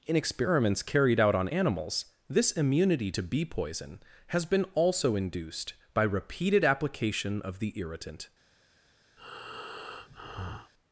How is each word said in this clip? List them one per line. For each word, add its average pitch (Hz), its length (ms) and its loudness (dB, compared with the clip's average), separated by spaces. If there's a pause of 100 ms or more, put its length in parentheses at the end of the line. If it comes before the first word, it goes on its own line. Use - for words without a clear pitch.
In 160 80 0
experiments 131 640 2
carried 131 380 4
out 104 160 6
on 95 120 0
animals 95 580 -2 (240)
this 196 240 2
immunity 139 580 2
to 92 140 -4
bee 131 240 -2
poison 76 540 -8 (260)
has 170 180 -2
been 190 200 2 (100)
also 160 400 2
induced 90 580 -4 (220)
by 110 80 4
repeated 170 600 0
application 117 800 0
of 92 180 -8
the 107 200 -4
irritant. 80 500 -10 (2750)